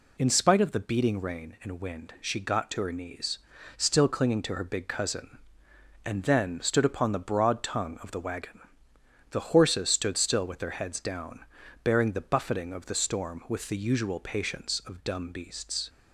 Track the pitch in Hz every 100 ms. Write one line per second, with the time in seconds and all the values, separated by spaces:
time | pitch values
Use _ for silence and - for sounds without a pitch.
0 | _ - 131 - - 196 190 107 - 120
1 | 120 101 92 85 80 - 104 87 92 80
2 | 90 - - 110 98 104 - - 92 90
3 | 87 - - - _ - - - - 151
4 | 143 - 127 113 - 92 87 95 87 -
5 | 98 - - - - - - - - -
6 | - 101 92 135 92 85 - - 131 -
7 | 117 98 90 104 110 120 - 120 85 85
8 | - 90 90 87 - - - _ - _
9 | _ - - 107 - 165 160 - 90 -
10 | 107 92 - 113 90 85 85 - 92 -
11 | 104 90 85 - - - - - 113 117
12 | 113 95 - 131 - 98 85 92 - 101
13 | - 104 85 85 - 110 - 101 107 127
14 | 104 85 - 107 95 - - - - 90
15 | - 90 87 87 85 - - - - _
16 | _